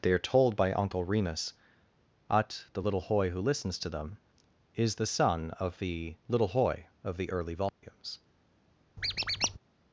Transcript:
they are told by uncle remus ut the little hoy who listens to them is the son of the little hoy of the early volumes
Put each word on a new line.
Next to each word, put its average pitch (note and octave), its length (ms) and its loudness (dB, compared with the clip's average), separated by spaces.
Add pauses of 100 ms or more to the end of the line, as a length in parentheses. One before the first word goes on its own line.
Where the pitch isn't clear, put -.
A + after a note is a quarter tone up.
they F#2 100 4
are F#2 80 6
told B2+ 360 4
by F#2+ 180 4
uncle F#2 300 0
remus F2+ 500 -2 (760)
ut - 440 0
the G2 80 -4
little F#2+ 220 0
hoy G2 300 2
who F#2 100 -4
listens G#2+ 380 -2
to E2+ 100 -6
them D2+ 280 -8 (560)
is A2+ 220 0
the A2 100 -2
son E2+ 460 0
of F2+ 280 -4
the E2 360 -6 (140)
little A2+ 200 2
hoy F2 380 0 (160)
of F2+ 140 -6
the F#2 140 -4
early E2+ 240 -4
volumes - 640 -8 (1700)